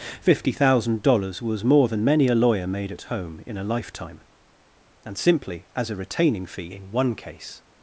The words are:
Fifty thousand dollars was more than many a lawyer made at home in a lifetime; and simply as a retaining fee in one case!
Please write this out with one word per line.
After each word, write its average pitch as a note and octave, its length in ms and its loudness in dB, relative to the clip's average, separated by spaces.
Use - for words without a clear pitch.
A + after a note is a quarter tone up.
Fifty C#3 320 2
thousand A#2 520 2
dollars G2+ 400 2
was A2 200 -2
more C3+ 240 6
than G#2+ 160 -2
many C#3+ 240 4
a B2 60 4
lawyer A2+ 320 4
made G2 260 -4
at F2+ 120 -12
home F2 420 -8
in A2 100 -10
a G2 80 -6
lifetime; G2+ 600 -8
and G#2+ 100 -10
simply G#2 600 0
as A#2+ 140 -4
a A2 60 -4
retaining F#2+ 500 0
fee F2 260 -10
in G2 180 -14
one A#2+ 260 0
case! - 480 -16